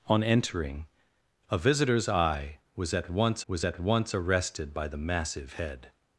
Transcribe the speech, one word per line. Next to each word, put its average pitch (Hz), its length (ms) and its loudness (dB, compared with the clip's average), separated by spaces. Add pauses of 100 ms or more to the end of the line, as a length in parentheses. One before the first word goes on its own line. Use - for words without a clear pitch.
On 110 160 4
entering, 82 640 0 (640)
a 98 80 2
visitor's 123 500 2
eye 76 480 2 (180)
was 87 160 -4
at 87 200 -2
once 110 360 0
was 90 160 -2
at 87 200 -2
once 110 340 2
arrested 90 580 -2
by 76 140 -4
the 73 120 -8
massive 78 560 -4
head. 71 360 -10 (300)